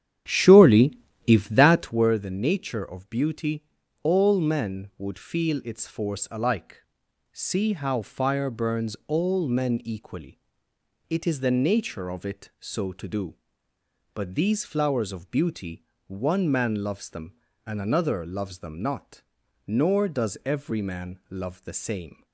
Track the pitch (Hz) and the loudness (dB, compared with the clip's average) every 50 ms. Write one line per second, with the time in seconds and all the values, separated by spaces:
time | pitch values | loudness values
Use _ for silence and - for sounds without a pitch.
0 | _ _ _ _ _ - - - - - 190 208 196 135 107 107 123 147 - - | _ _ _ _ _ -6 -4 4 10 12 12 12 12 12 10 8 8 6 2 -8
1 | _ _ _ _ _ - 113 104 101 - 107 113 139 160 170 165 - - 117 117 | _ _ _ _ _ 6 6 6 6 2 4 6 8 8 6 4 0 -4 0 2
2 | 113 113 113 107 98 98 92 95 107 147 190 190 - - - 110 92 - - 92 | 2 2 2 0 -2 -6 -6 -2 -2 -2 -2 -2 -4 -8 -8 -8 -8 -8 -10 -14
3 | 95 _ 110 120 143 156 151 - - 151 156 151 _ _ _ _ _ _ _ _ | -12 _ -4 -2 -2 -2 -4 -4 -6 -6 -6 -6 _ _ _ _ _ _ _ _
4 | _ 165 180 190 196 208 202 190 160 151 156 151 117 98 95 95 98 101 _ - | _ 0 2 4 4 4 2 2 2 0 0 0 -2 -4 -4 -8 -10 -12 _ -8
5 | 98 98 101 - - - - 170 165 160 151 135 - 117 110 - - - - - | -8 -8 -8 -8 -12 -6 -4 -2 0 0 -2 -2 -4 -8 -10 -10 -12 -12 -8 -6
6 | 107 101 101 - - - - 107 117 123 117 90 - - - - _ _ _ _ | -6 -4 -4 -6 -8 -8 -6 -4 -2 -2 -2 -4 -8 -18 -20 -20 _ _ _ _
7 | _ _ _ _ _ _ _ - - - - 190 214 220 202 151 139 139 131 117 | _ _ _ _ _ _ _ -12 -8 -4 -2 -2 -2 -2 -4 -4 -4 -4 -4 -4
8 | 104 - - - 131 135 139 139 139 135 117 113 117 113 113 113 113 110 104 - | -6 -8 -6 -2 -2 0 0 0 -2 -4 -4 -2 -2 -2 0 -2 -2 -4 -6 -10
9 | _ - 151 165 175 185 190 190 175 131 120 127 131 127 120 117 120 117 110 107 | _ -4 -4 -2 0 0 -2 -2 0 0 0 0 0 0 -2 -2 -4 -8 -8 -8
10 | _ - - 90 73 67 - _ _ _ _ _ _ _ _ _ _ _ _ _ | _ -12 -12 -12 -12 -14 -20 _ _ _ _ _ _ _ _ _ _ _ _ _
11 | _ _ 160 165 - 180 156 135 131 127 127 123 131 160 208 233 - - - 104 | _ _ -6 -2 -2 -2 -4 0 0 0 2 2 2 2 2 0 -2 -4 -10 -8
12 | 90 90 90 92 - 101 98 _ - - _ _ - - - 113 101 95 90 - | -8 -6 -8 -6 -6 -8 -8 _ -16 -20 _ _ -16 -10 -6 -4 -4 -4 -6 -8
13 | - 90 95 107 95 80 - _ _ _ _ _ _ _ _ _ _ _ _ _ | -10 -6 -4 -4 -4 -6 -10 _ _ _ _ _ _ _ _ _ _ _ _ _
14 | _ _ _ 110 101 90 92 135 180 208 214 202 - - - 151 147 147 139 127 | _ _ _ -8 -8 -4 -2 -2 0 0 -2 -2 -6 -6 -4 -2 -2 0 0 -2
15 | 107 95 98 90 90 _ - 131 170 175 - - - 85 82 - _ _ _ _ | -2 -4 -8 -12 -12 _ -2 0 0 0 -4 -6 -12 -12 -12 -12 _ _ _ _
16 | _ - 95 98 113 147 180 196 190 156 135 127 123 117 107 104 101 104 101 98 | _ -14 -10 -4 -2 -2 0 0 0 0 0 0 0 0 -2 -2 -4 -4 -6 -8
17 | - - - 85 80 90 _ _ _ _ _ _ _ 110 107 104 98 104 131 170 | -12 -14 -12 -12 -12 -12 _ _ _ _ _ _ _ -10 -8 -6 -4 -2 -2 0
18 | 170 151 113 90 82 85 92 101 101 95 90 - - 82 78 82 101 135 139 98 | 0 -2 -4 -4 -6 -8 -6 -6 -8 -8 -10 -14 -14 -12 -10 -6 -6 -6 -6 -6
19 | _ _ - - _ _ _ _ _ _ _ _ _ - 107 123 147 180 196 202 | _ _ -20 -20 _ _ _ _ _ _ _ _ _ -4 -2 0 2 2 2 0
20 | 208 190 139 131 113 104 - - _ 131 147 143 - - 113 107 101 98 92 90 | -2 -2 -2 -2 -2 -2 -4 -6 _ -4 -4 -4 -4 -6 -4 -4 -4 -4 -6 -8
21 | 90 90 90 - _ _ 95 95 92 92 90 - _ - - - - - 107 95 | -8 -10 -12 -14 _ _ -10 -8 -8 -8 -10 -12 _ -12 -12 -10 -8 -6 -8 -8
22 | 85 67 - _ _ _ | -8 -12 -16 _ _ _